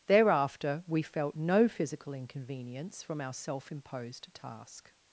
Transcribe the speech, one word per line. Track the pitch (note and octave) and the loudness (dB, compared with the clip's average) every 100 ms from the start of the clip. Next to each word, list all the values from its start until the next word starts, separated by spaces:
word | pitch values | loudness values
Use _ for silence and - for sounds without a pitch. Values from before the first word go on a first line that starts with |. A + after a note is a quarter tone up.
| - | 6
Thereafter | G3+ A3 D#3 C#3 - D3 D3 F3 | 6 8 4 2 -2 -2 -2 0
we | D#3+ | -2
felt | D3+ D#3+ D3 | 0 -2 -4
no | D#3 D#3+ G3 A#3 | -2 2 4 4
physical | - D3+ D3+ D3 | 2 -4 -4 -10
inconvenience | C#3 B2 C#3+ B2 C3 B2 B2+ F3 - | -10 -10 -10 -10 -10 -8 -10 -10 -12
from | - D3+ | -8 -6
our | C3 | -6
self | B2+ - C3+ - | -8 -6 -8 -8
imposed | D3+ - C3 A#2+ B2 - | -12 -10 -10 -10 -12 -18
task. | - B2+ A2+ A2+ - - _ _ | -16 -14 -14 -16 -20 -20 _ _